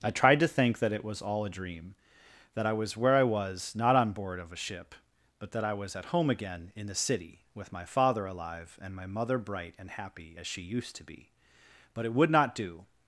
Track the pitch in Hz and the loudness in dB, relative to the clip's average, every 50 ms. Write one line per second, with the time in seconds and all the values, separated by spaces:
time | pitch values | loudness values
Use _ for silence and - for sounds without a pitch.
0 | - 107 110 - - 131 143 147 165 160 - - 127 120 113 - 120 107 107 104 | -2 -2 2 6 8 8 8 8 6 2 4 4 4 4 4 2 0 0 0 -2
1 | 101 107 104 - - 104 104 107 107 101 87 92 92 90 85 82 82 92 101 _ | -6 -8 -8 -6 -4 -4 -2 -2 -2 -4 -6 -8 -8 -8 -8 -10 -14 -16 -18 _
2 | _ _ _ _ - - - - - _ _ 110 107 110 110 110 110 104 - 113 | _ _ _ _ -20 -20 -20 -20 -20 _ _ 0 0 0 2 0 -2 -4 -2 2
3 | 120 131 135 135 131 120 107 104 98 95 95 90 - - - 107 117 123 131 127 | 4 6 6 6 6 4 2 0 -2 -4 -6 -10 -12 -8 -4 2 4 6 6 6
4 | 120 107 95 104 98 95 90 90 87 82 85 - - - 101 87 85 _ - - | 6 4 -2 -4 -6 -8 -8 -10 -10 -12 -12 -10 -8 -8 -8 -10 -12 _ -20 -20
5 | _ _ _ _ _ _ _ _ 104 - - 117 107 107 104 101 101 95 - 95 | _ _ _ _ _ _ _ _ -12 -6 -2 -2 0 0 -2 -4 -6 -8 -8 -10
6 | - - - 175 165 143 120 - 107 95 90 85 82 90 _ 107 107 101 95 - | -6 0 0 2 2 2 2 0 -2 -10 -8 -10 -12 -14 _ -10 -10 -6 -4 -4
7 | - - 127 95 85 82 - _ _ _ _ 104 95 - - 87 87 - - 135 | 0 0 -2 -2 -4 -10 -18 _ _ _ _ -14 -12 -10 -10 -12 -12 -2 2 4
8 | 131 131 117 110 98 95 95 87 82 82 85 82 85 - - - - 95 95 92 | 4 4 4 0 -4 -6 -8 -8 -8 -8 -10 -10 -14 -16 -16 -14 -12 -12 -10 -10
9 | 92 92 98 110 117 117 131 123 101 101 101 92 87 85 - - 95 - - - | -10 -8 -4 -4 -2 0 -2 -2 -2 -6 -8 -8 -8 -10 -14 -16 -16 -12 -10 -10
10 | 101 95 _ - 82 82 80 82 85 - - 98 90 87 113 123 120 - - - | -10 -12 _ -16 -18 -18 -16 -14 -12 -10 -10 -10 -8 -4 -4 -4 -6 -6 -14 -16
11 | 76 73 78 - - _ _ _ _ _ _ _ - - - - - _ _ 117 | -16 -16 -18 -18 -20 _ _ _ _ _ _ _ -20 -20 -20 -20 -20 _ _ -4
12 | 113 113 113 127 160 160 160 151 143 120 - - 107 90 85 82 98 _ _ _ | -4 0 4 4 4 6 6 4 4 4 0 -6 -6 -6 -8 -14 -20 _ _ _
13 | _ | _